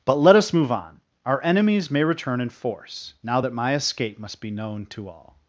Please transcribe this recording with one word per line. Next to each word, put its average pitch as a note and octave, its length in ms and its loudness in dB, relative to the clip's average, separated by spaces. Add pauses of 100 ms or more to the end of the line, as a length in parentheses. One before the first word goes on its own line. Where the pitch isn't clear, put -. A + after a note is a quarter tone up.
"But C#3 140 4
let F3 160 8
us G#3+ 160 4
move D3+ 200 2
on; E2 300 -6 (260)
our C3 160 0
enemies G3 480 2
may C#3+ 120 2
return D#3 380 -2
in A#2+ 80 -4
force, - 640 -10 (100)
now A#2+ 160 0
that B2+ 120 -2
my A#2+ 220 -2
escape A#2+ 440 -4
must G#2+ 220 -16
be A2 100 -10
known G#2+ 420 -8
to G2+ 180 -12
all." E2 260 -20 (120)